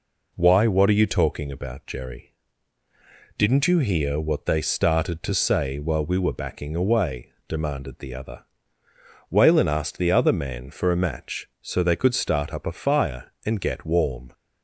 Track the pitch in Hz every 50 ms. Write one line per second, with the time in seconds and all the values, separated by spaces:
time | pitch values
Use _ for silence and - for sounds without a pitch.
0 | _ _ _ _ _ _ _ - 85 87 90 98 113 113 95 95 98 101 107 104
1 | 107 104 - - 82 76 - - 73 69 69 65 65 64 62 65 _ - - 65
2 | 64 64 60 64 - _ _ _ _ _ _ _ _ _ _ _ _ _ _ _
3 | _ - - - - _ _ - 104 107 127 143 143 - 180 175 135 101 92 80
4 | 73 69 71 76 78 78 76 - _ - 80 78 78 - - - 98 85 80 82
5 | 80 - 85 80 - - 95 - - - 110 85 71 67 67 73 73 80 78 78
6 | 78 82 92 95 92 80 65 - 69 67 - - 73 73 78 85 92 101 117 113
7 | 92 73 67 60 - _ _ _ _ _ 80 78 78 76 71 67 67 69 65 _
8 | 69 65 64 65 67 - 58 - _ _ _ _ _ _ _ _ _ _ _ _
9 | _ - - - _ _ 85 101 117 156 175 165 104 78 73 76 78 - - -
10 | 90 85 90 113 135 160 120 85 71 67 62 60 64 67 - - - 90 87 87
11 | 92 80 62 60 _ - - - - _ _ _ _ - - 92 87 85 85 -
12 | - 131 120 - - - 82 73 73 - - 76 - 85 - - - 135 147 151
13 | 104 73 64 62 - - _ _ _ 107 113 98 - 76 65 - - - 82 87
14 | 80 71 64 60 62 64 - _ _ _ _ _